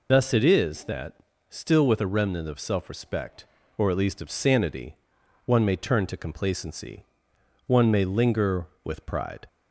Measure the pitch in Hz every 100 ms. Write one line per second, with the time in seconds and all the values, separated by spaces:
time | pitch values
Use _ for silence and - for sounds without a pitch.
0 | _ 131 - 113 131 185 85 76 - 69
1 | 67 _ _ _ _ - - 156 139 110
2 | 98 104 104 87 78 73 - 95 - -
3 | - 82 67 - - _ _ - 101 92
4 | 98 - 80 - 139 131 85 69 60 -
5 | _ _ _ _ - 120 104 95 - 120
6 | 95 92 85 - 98 90 80 - 58 50
7 | _ _ _ _ _ _ - 123 117 107
8 | 92 101 120 110 101 92 82 _ - 76
9 | - 78 50 - - _ _